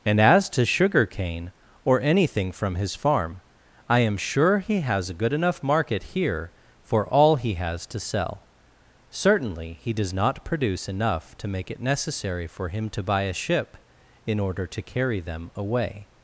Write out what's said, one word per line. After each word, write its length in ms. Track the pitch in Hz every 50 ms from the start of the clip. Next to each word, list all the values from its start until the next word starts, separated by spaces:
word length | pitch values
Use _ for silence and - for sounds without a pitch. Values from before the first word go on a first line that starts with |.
| _
And 140 | 107 104 104
as 300 | 107 117 156 196 196 -
to 140 | - - 120
sugar 400 | - - - 175 202 - 156 113
cane, 460 | - - - 95 87 85 85 85 87 - _ _ _ _ _ _
or 160 | 135 131 117
anything 520 | 110 147 165 196 180 - - 107 92 92
from 240 | - - 107 98 90
his 200 | 87 101 92 -
farm, 440 | - - 143 147 117 85 82 90 92 _ _ _ _ _ _ _ - _
I 120 | - 120 123
am 180 | 120 110 104
sure 420 | 95 - - - 131 151 180 202 202
he 220 | 185 - 214 196
has 280 | 151 127 104 98 87 92
a 40 | 90
good 200 | 85 110 117 135
enough 300 | 156 170 180 170 - -
market 400 | 135 147 160 147 - 113 95 -
here 480 | - - 185 180 131 87 78 82 - - _ _ _ _ _ _
for 220 | - 120 110 98
all 300 | - - 143 147 156 156
he 180 | 131 113 117 98
has 320 | 87 92 85 85 85 -
to 120 | - - 104
sell. 420 | - - - 104 90 - - - _ _ _ _ _ _ _ _ _ _ _ _ _ _
Certainly 680 | - - - 190 214 190 139 107 82 80 82 82 85 -
he 100 | - 120
does 220 | 110 107 104 90 92
not 300 | 95 101 123 139 - -
produce 440 | - 170 156 143 107 92 87 -
enough 480 | - 95 98 110 113 90 80 - - -
to 100 | - -
make 220 | 104 98 92 90 -
it 120 | - -
necessary 640 | 117 127 143 - - 160 - - - 98 90 87 85
for 220 | 80 - - 95
him 220 | 85 90 110 110 107
to 120 | - -
buy 220 | 92 101 101 98 98
a 100 | 95 92
ship 440 | - - - 175 147 107 - - - _ _ _ _ _ _ _ _ _
in 120 | - 107
order 280 | 104 101 95 87 - 92
to 140 | - - -
carry 380 | - - - 127 131 131 113 95
them 300 | 80 87 82 82 85 - _
away." 540 | 101 101 101 117 123 110 87 - 101 101 _ _ _